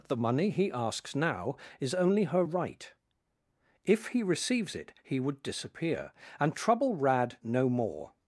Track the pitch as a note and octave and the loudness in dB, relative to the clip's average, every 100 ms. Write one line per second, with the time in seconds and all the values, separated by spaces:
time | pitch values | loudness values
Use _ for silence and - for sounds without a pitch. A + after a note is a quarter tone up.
0 | - B2 A2+ C3 G3+ E3 G3 B2 A2+ - | -4 0 2 2 0 0 0 0 -2 -4
1 | - C#3 E3 G2 F#2+ C#3 - - C3+ F3+ | -6 0 0 0 -6 -8 -14 -8 -4 2
2 | F3+ G3+ F3+ F3+ E3+ F3+ C3+ - - _ | 4 4 2 0 0 -2 -4 -8 -20 _
3 | _ _ _ _ _ _ _ _ - A3+ | _ _ _ _ _ _ _ _ 2 2
4 | - B3 G3 D#3+ - B3 F#3 F2 - - | 2 -2 0 0 0 -2 -2 -8 -12 -20
5 | - C3 C3 C#3 B2+ - - - E3 A#2 | -4 -2 -2 -4 -8 -8 -10 -6 -2 -2
6 | C#2+ _ - - D3 - - A3+ C4+ F3+ | -6 _ -20 0 0 2 2 2 2 2
7 | C3+ B2+ B2 - A2+ B2+ C3 B2 G#2+ D2+ | 2 4 2 -4 -2 2 2 2 -2 -4
8 | C#2+ _ | -12 _